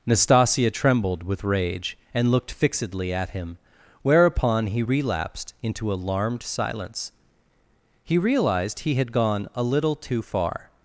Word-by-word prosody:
Nastasia 120 +1 +5
trembled 105 - +1
with 95 +2 -5
rage, 90 -3 -2 0.2
and 120 0 +2
looked 125 -1 +1
fixedly 95 - -2
at 95 0 -3
him, 85 -2 -9 0.4
whereupon 135 -8 +4
he 115 +4 -1
relapsed 130 +2 -2
into 110 -2 -4
alarmed 95 +5 -3
silence. - - -5 0.9
He 170 - +1
realized 175 - +1
he 150 - -1
had 130 -2 -1
gone 110 -4 0
a 120 - -3
little 150 +5 +1
too 130 -6 -4
far. - - -4
115 Hz, 135 wpm, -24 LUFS, 95-130 Hz, 0.9 s, Nastasia